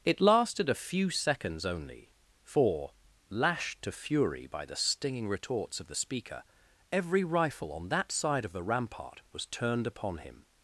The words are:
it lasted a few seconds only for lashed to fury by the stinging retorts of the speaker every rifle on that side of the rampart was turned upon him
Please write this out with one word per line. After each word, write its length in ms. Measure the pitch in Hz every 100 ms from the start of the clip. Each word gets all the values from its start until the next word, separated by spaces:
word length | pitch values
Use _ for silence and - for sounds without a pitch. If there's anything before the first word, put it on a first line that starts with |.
it 160 | - 165
lasted 480 | 196 226 240 - 202
a 80 |
few 340 | 117 - 185 190
seconds 560 | - - 139 92 80
only 480 | 90 87 69 - - _ _ _
for 480 | - 151 117 78 71 _ _ _ _
lashed 520 | 101 156 170 - -
to 80 | -
fury 560 | - - 147 107 65 65
by 180 | 76
the 100 | 73
stinging 520 | 76 - - 143 127 107
retorts 520 | 98 - 120 90 -
of 80 | 73
the 80 |
speaker 480 | - - 127 - 62 - _ _ _ _
every 320 | 190 175 190
rifle 480 | 180 170 160 - 78
on 180 | 76 87
that 200 | 175 -
side 360 | - 156 139 107
of 60 |
the 100 | 90
rampart 600 | 87 120 120 - 67 - _
was 140 | - -
turned 400 | - 120 120 117
upon 320 | - 104 85
him 280 | 71 58 _ _